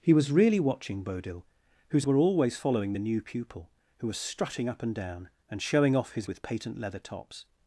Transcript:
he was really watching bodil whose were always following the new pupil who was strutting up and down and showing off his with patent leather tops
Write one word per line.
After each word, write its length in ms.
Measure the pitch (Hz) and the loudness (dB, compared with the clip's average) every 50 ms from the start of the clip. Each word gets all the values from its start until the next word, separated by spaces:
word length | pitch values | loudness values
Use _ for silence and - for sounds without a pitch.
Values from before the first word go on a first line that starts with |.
| _ | _
he 100 | 170 160 | 6 6
was 180 | 151 139 127 | 6 6 4
really 280 | 143 170 214 226 214 202 | 4 6 6 6 4 4
watching 440 | 156 135 127 - - - 101 98 92 | 2 0 0 -2 -6 -8 -8 -6 -6
bodil 420 | 101 95 90 90 98 87 87 - _ _ _ _ _ _ _ _ _ | -6 -6 -6 -6 -8 -10 -10 -14 _ _ _ _ _ _ _ _ _
whose 180 | - 147 135 | 0 0 2
were 100 | 135 139 | 4 4
always 400 | 135 160 185 196 170 135 120 120 | 6 4 4 4 4 2 2 0
following 380 | - - 143 123 110 101 101 | -2 -2 0 0 0 0 -2
the 60 | 101 98 | -2 -2
new 240 | 104 110 113 110 | -2 0 -2 -2
pupil 480 | - - - 123 117 _ - 92 82 - _ _ _ _ _ _ | -4 -4 -8 -8 -8 _ -12 -16 -16 -16 _ _ _ _ _ _
who 80 | 117 | -6
was 120 | 113 104 - | -6 -6 -6
strutting 500 | - - - - 196 143 - - 120 123 | -8 -10 -4 -4 -6 -4 -4 -4 -4 -4
up 140 | 117 - | -4 -4
and 120 | - 113 107 | -4 -4 -4
down 360 | 107 95 90 87 87 90 - _ _ _ _ | -4 -6 -8 -8 -10 -14 -16 _ _ _ _
and 120 | 107 101 | -8 -8
showing 340 | - - - 147 143 139 131 | -4 2 2 4 4 4 4
off 160 | 135 113 - | 2 0 -2
his 160 | - 120 104 | -6 -6 -6
with 160 | - - - | -6 -8 -10
patent 380 | - - 117 110 - 113 - - | -8 -8 -6 -6 -6 -8 -8 -8
leather 200 | 110 98 95 95 | -8 -8 -8 -10
tops 460 | - - 104 - - _ - - - _ _ _ _ | -12 -12 -14 -14 -14 _ -18 -20 -20 _ _ _ _